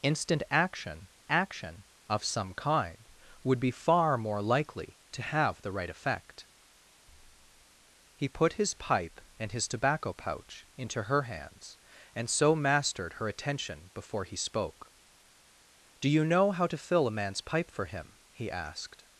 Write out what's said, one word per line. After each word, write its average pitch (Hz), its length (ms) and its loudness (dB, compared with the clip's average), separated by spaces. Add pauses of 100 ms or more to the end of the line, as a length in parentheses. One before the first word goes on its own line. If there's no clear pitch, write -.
Instant 151 460 2
action 113 600 -2 (180)
action, 120 580 -2 (240)
of 107 120 2
some 95 320 -4
kind, 139 440 0 (460)
would 131 180 4
be 127 100 2
far 160 460 4
more 107 240 0
likely 120 560 0 (140)
to - 100 -8
have 139 400 0
the 98 100 -6
right 92 180 -4
effect. - 580 -6 (1700)
He 143 100 -2
put 165 260 2
his 208 200 -2
pipe - 480 -2 (180)
and 110 140 -6
his 120 160 -4
tobacco 135 420 0
pouch - 640 -10
into 120 280 -6
her 135 200 2
hands, - 540 -12 (360)
and 117 160 -4
so 151 260 6
mastered 143 580 0
her 110 160 -4
attention 101 640 -6
before 98 320 -6
he 92 100 -12
spoke. - 560 -4 (1080)
"Do 139 80 2
you 156 160 4
know 185 260 4
how 175 160 2
to 160 100 -4
fill 165 300 2
a 107 100 -2
man's 98 220 -2
pipe - 320 -2
for 98 140 -4
him?" 85 320 -10 (120)
he 113 220 -8
asked. - 540 -10 (140)